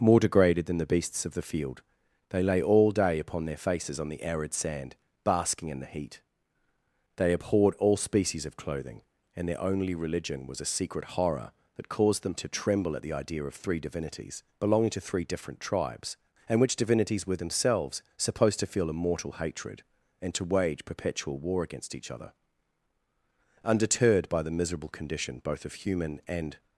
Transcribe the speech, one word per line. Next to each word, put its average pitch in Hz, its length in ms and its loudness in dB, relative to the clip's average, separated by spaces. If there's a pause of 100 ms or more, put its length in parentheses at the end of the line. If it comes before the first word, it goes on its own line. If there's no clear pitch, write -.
More 113 160 10
degraded 90 460 6
than 87 140 0
the 80 80 0
beasts - 400 0
of 82 100 -8
the 87 80 -4
field, 69 400 -6 (460)
they 92 120 -2
lay 92 220 4
all 107 300 6
day 92 260 2
upon 80 280 -4
their 78 100 -6
faces 82 420 -4
on 76 100 -4
the 76 140 -8
arid 80 320 -4
sand, 71 400 -6 (300)
basking 87 460 -2
in 67 100 -8
the 65 120 -12
heat; 73 300 -10 (920)
they 87 160 4
abhorred 101 480 4
all 104 160 6
species 90 480 0
of 71 100 -8
clothing, 65 480 -8 (320)
and 87 140 -4
their - 120 -4
only 92 360 0
religion 80 500 -4
was 67 140 -10
a - 140 -4
secret - 300 -4
horror 76 460 -2 (240)
that - 140 -14
caused 104 340 4
them 95 120 -4
to - 120 -8
tremble 95 480 0
at 64 80 -6
the 78 100 -6
idea 73 300 -6
of 69 120 -6
three 87 260 -4
divinities, 76 640 -10 (160)
belonging 107 300 4
to 98 100 -6
three 87 240 -4
different - 340 -8
tribes, - 580 -4 (320)
and 113 120 2
which 131 160 4
divinities 110 500 2
were 92 80 -2
themselves 87 680 -2 (160)
supposed - 440 2
to - 60 0
feel 87 220 -2
a 76 40 -2
mortal 82 400 -2
hatred, - 500 -8 (380)
and 90 120 -6
to 98 120 -4
wage 87 400 0
perpetual 71 540 -6
war 85 260 -2
against - 280 -12
each 67 160 -12
other. - 260 -12 (1300)
Undeterred 110 640 4
by 82 140 2
the 80 140 -2
miserable 82 320 -2
condition 71 520 -8
both 73 240 -4
of - 100 -10
human 82 500 -4
and 82 340 -6 (180)